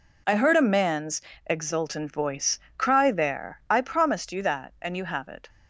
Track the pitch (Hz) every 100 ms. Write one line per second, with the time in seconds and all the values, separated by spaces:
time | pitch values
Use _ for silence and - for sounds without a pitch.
0 | _ _ - 208 285 330 247 196 185 156
1 | 156 - - - - 160 156 165 156 156
2 | 151 151 147 139 - - - - - 269
3 | 277 185 147 131 90 - _ 226 254 330
4 | 320 185 - 185 190 139 131 - 175 180
5 | 180 151 - - - _